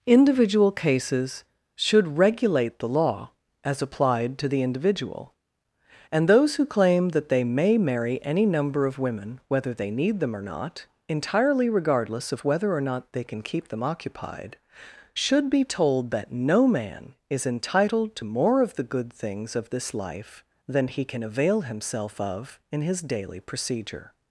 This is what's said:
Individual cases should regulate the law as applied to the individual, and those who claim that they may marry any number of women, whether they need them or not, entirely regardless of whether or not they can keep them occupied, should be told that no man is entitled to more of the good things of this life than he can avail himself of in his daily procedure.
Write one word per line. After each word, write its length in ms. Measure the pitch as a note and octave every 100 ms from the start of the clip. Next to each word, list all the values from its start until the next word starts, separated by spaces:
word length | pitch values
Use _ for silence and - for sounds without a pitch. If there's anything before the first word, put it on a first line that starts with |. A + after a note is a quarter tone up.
| -
Individual 640 | B3 C#4 C4 A3 G#3+ G3
cases 720 | G3 E3 C3 - C3 C3 - _ _ _
should 420 | - - G#3+ E3+ D3
regulate 640 | G3 A3+ A#3 D3 A#2 _
the 100 | A#2
law 400 | C3+ D#3+ G2+ - _ _ _
as 200 | C#3+ C#3
applied 560 | C3+ - C3+ A#2+ A#2+ C3+
to 100 | C#3+
the 140 | C3+
individual, 720 | B2+ B2+ F3 G3+ A#2+ - - _ _ _ _ _ _ - -
and 160 | D#3 E3
those 280 | A3 D4
who 100 | D4
claim 440 | C#4+ - F#3 F3+ F3+
that 200 | D#3+ C#3+
they 140 | B2+
may 340 | B2 B2+ F#3 A3+
marry 420 | D#3+ A#2+ A#2 B2+
any 200 | C#3+ E3
number 440 | G#3+ D#3+ C#3+ C#3+ C3+
of 100 | C3
women, 420 | C3 A2 G#2 B2+ _
whether 240 | C3+ C3
they 180 | A#2 G2+
need 300 | A2+ F#3 G#3+
them 160 | C#3 G#2
or 40 |
not, 440 | G2 D2+ C#3+ - - _ -
entirely 600 | D#3 - G3+ C4+ C4+ B3
regardless 600 | G#3+ D#3 C3 A2+ A2+ -
of 140 | -
whether 280 | D3 D#3 G#3
or 60 | D#3
not 320 | C3+ B2+ -
they 140 | B2+
can 160 | A#2 G#2+
keep 260 | G#2+ E3 -
them 160 | A2
occupied, 720 | C3 E3 - - - F2 F#2+ - _ - - - _
should 360 | - - C#4 C#4+
be 160 | C#4
told 460 | C4 - D3+ C3 B2
that 200 | A2+ -
no 340 | B2 C3 G3
man 500 | C4+ E3+ G#2 - - _ _
is 160 | C3+
entitled 680 | C3+ A#2+ - F#3 G#3 A3+ A3
to 100 | -
more 380 | G#2+ A2+ F3+ C4+
of 140 | A#3
the 80 | -
good 280 | B2 C3 A#2+
things 440 | - A2 G2+ A2
of 160 | A#2+ A2+
this 240 | B2+ -
life 480 | A2 F#2 D#2+ - - _ _ -
than 200 | C3+ B2+
he 160 | -
can 200 | C3 B2
avail 380 | A2+ A2 D#3+ G#3+
himself 600 | C3+ G#2+ - A#2+ G#2 -
of 380 | G2+ F#2 C3+ - _
in 120 | D3
his 180 | D3+ F#3
daily 380 | D3+ A#2 F#2+ F2+
procedure. 720 | - C3 - A#2+ G2+ D#2+ - _ _